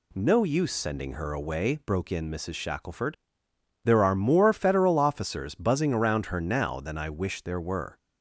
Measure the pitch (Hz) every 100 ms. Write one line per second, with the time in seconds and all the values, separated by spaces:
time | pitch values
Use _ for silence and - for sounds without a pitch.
0 | _ 95 113 240 196 151 175 - 82 71
1 | 67 - 76 73 73 80 107 147 - 95
2 | 85 85 80 78 - 82 - 73 - -
3 | 131 - _ _ _ _ _ _ 117 113
4 | 95 95 107 170 214 208 190 190 185 160
5 | 143 - 101 73 67 - 95 139 151 117
6 | 110 110 104 90 82 127 80 64 69 78
7 | 78 76 98 - - 90 85 92 50 -
8 | _ _